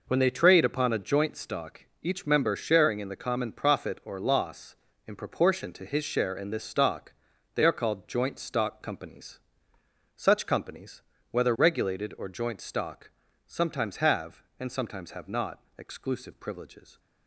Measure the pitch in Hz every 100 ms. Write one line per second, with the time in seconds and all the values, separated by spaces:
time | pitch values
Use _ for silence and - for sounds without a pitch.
0 | _ 131 131 127 175 185 127 - 127 113
1 | 101 143 151 - - 90 80 - _ _
2 | 170 185 151 147 113 101 - 165 151 107
3 | 98 95 127 123 120 - 143 139 107 95
4 | 110 95 110 135 85 - - _ _ _
5 | - 104 104 - 175 175 90 - 95 147
6 | 147 - 98 95 101 110 - - 131 78
7 | - _ _ _ _ - 160 165 117 101
8 | - 123 131 - - 117 107 _ - 101
9 | 82 80 - - _ _ _ _ _ _
10 | _ _ - 208 - 123 - 78 101 -
11 | _ _ _ 117 123 117 165 135 98 92
12 | 104 - 98 92 120 110 - 117 85 76
13 | - _ _ _ _ - 170 143 110 -
14 | 156 101 82 - _ _ 127 - 117 101
15 | 85 92 90 117 95 85 _ - - -
16 | 135 127 - - - 90 80 - - _
17 | _ _